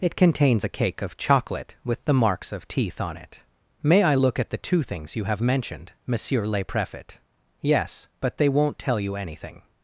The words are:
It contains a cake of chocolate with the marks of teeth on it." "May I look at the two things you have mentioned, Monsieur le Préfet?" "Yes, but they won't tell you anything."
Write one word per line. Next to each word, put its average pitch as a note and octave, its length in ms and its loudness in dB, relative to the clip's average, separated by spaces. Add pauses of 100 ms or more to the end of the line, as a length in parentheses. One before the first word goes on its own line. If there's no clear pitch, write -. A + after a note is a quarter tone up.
It F3+ 140 0
contains C#3+ 500 4
a G2+ 60 -2
cake - 320 -2
of F#2+ 160 -6
chocolate - 680 0
with A#2+ 220 -4
the C#3+ 80 2
marks A2 380 2
of F#2+ 160 -8
teeth G#2+ 340 -4
on E2+ 160 -4
it." - 260 -18 (400)
"May E3+ 180 6
I D3+ 140 4
look C3 240 2
at A#2+ 100 -2
the - 80 -6
two F3 240 0
things E2 340 -8
you G#2 100 -2
have G#2 160 -2
mentioned, B2 500 -2 (160)
Monsieur A#2 400 0
le G2+ 160 0
Préfet?" - 540 -6 (440)
"Yes, C#3 460 0 (140)
but B2+ 160 -2
they D3 100 4
won't C#3+ 300 2
tell A#2 220 -2
you G2 160 -2
anything." F2 460 -10 (220)